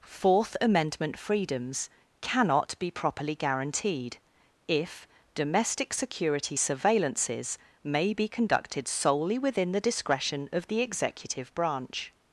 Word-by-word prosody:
"Fourth 195 +3 +3
amendment 160 -8 +2
freedoms 135 - -2 0.3
cannot - - +3
be 180 -1 -3
properly 150 -2 -2
guaranteed 140 - -1 0.5
if - - -1 0.3
domestic 205 - +1
security 155 - -1
surveillances 145 - +2 0.3
may 150 +8 +1
be 215 -1 0
conducted 215 - 0
solely 160 - +2
within 220 -10 +1
the 200 +2 +1
discretion 145 - 0
of 175 +1 -2
the 220 +2 0
executive 170 - -3
branch." 155 -7 -3
165 Hz, 105 wpm, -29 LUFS, 140-210 Hz, 0.5 s, Fourth